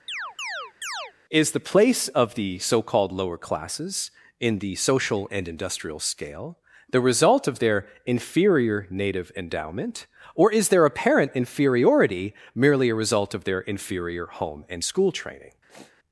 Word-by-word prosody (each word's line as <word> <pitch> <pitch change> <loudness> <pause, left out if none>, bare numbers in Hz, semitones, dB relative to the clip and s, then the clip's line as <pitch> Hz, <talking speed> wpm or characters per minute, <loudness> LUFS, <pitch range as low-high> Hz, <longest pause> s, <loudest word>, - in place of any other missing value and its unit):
Is 155 -1 +4
the 145 - -2
place 220 +3 +4
of 120 -4 +1
the 95 -4 -4
so 110 - +1
called 95 -2 0
lower 95 -2 -4
classes 175 - -5 0.3
in 115 -4 0
the 95 -3 -6
social 130 -7 +1
and 100 -2 -5
industrial 80 -2 -7
scale 155 - -6 0.3
the 125 - +3
result 130 - +5
of 130 -5 -3
their 105 -4 +1 0.2
inferior 120 - +2
native 95 -1 -4
endowment, 90 - -7 0.3
or - - +6
is 220 -3 +3
their 175 -6 +7
apparent 145 -1 +3
inferiority 125 - +2 0.2
merely 135 +1 +4
a 115 - +1
result 110 -1 0
of 105 - -7
their 95 -1 -2
inferior 90 -4 -7
home 75 0 -8
and 85 -2 -4
school 190 -1 +2
training? - - -11
115 Hz, 140 wpm, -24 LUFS, 95-145 Hz, 0.3 s, their